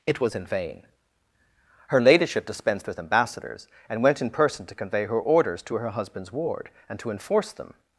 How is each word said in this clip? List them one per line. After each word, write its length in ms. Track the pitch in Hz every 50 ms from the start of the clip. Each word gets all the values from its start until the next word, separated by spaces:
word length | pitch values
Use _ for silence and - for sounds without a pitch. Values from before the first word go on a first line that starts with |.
| _
It 140 | - 147 -
was 160 | 127 110 -
in 100 | 104 90
vain. 380 | - - 95 90 76 50 50 - _ _ _ _ _ _ _ _ _ _ _ _ _ _ _ _ _ _ _ _
Her 140 | - 143 131
ladyship 440 | 117 123 156 175 175 - - 113 -
dispensed 420 | - 104 - - 113 104 98 -
with 120 | - 90 -
ambassadors, 680 | 85 80 95 113 120 120 - - - 62 57 - - _ _ - _ _
and 120 | 113 113
went 200 | 120 139 143 -
in 80 | 139 113
person 360 | - - 151 139 - - 98
to 80 | - -
convey 300 | - 104 95 107 104 104
her 140 | 98 117 113
orders 420 | - 123 156 165 156 101 87 87 -
to 120 | - 120
her 160 | 107 117 113
husband's 420 | 98 113 101 - _ 101 92 90
ward, 380 | 107 139 170 147 104 - - - _ - _
and 120 | _ - -
to 100 | - 117
enforce 420 | 104 98 - - 196 214 196 -
them. 220 | - - - 87 - _ _ _ _